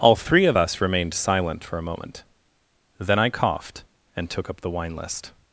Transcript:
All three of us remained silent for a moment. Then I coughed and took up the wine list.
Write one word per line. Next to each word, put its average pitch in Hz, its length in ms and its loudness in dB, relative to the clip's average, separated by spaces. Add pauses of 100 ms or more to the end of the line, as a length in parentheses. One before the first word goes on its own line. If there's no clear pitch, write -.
All 117 140 8
three 175 300 2
of 139 120 4
us 85 260 0
remained 90 320 0
silent 87 520 -2
for - 120 -8
a 82 60 -6
moment. - 400 -10 (760)
Then 101 180 4
I 113 100 2
coughed - 540 -2 (320)
and 85 140 -6
took - 220 -6
up 82 100 -10
the 90 100 -6
wine 85 280 -6
list. - 380 -10 (200)